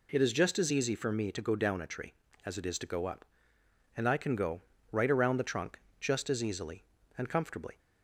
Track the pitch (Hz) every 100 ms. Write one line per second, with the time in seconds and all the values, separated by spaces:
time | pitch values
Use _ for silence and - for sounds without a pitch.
0 | - 143 131 117 175 - 160 143 120 104
1 | 117 107 101 104 110 107 104 95 80 -
2 | - _ _ - 101 98 87 87 - 87
3 | 92 - - _ _ _ _ _ _ -
4 | 117 147 147 113 87 85 _ _ _ 110
5 | 123 135 123 127 - 101 87 - _ _
6 | - 135 - 127 113 92 80 80 _ _
7 | _ - 127 165 160 - - - _ _